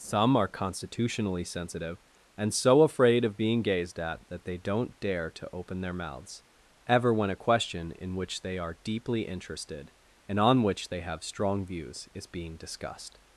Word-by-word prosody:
Some 110 +5 +4
are 100 -7 +4
constitutionally 95 0 -3
sensitive, 85 -1 -7 0.4
and 105 +1 -1
so 130 +7 +8
afraid 125 -6 +6
of 105 -3 0
being 115 +1 +2
gazed 90 -5 -1
at 80 -1 -6
that 90 0 -12
they 90 -1 -5
don't 100 +7 -3
dare 90 -6 -2
to - - -12
open 90 +1 -8
their 90 -1 -4
mouths, 85 -7 -9 0.5
ever 120 0 +6
when 105 -3 +2
a 95 - -3
question 90 -8 +1
in 90 +2 -9
which 90 -1 -4
they 95 -1 -6
are 85 -1 -6
deeply 115 +1 -2
interested 90 -3 -9 0.4
and 100 0 -2
on 125 +4 +7
which 100 -4 0
they 90 - -5
have 80 -2 -8
strong 100 -2 -2
views 90 -4 -10
is - - -12
being 85 -2 -10
discussed. - - -11
95 Hz, 175 wpm, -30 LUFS, 90-115 Hz, 0.5 s, so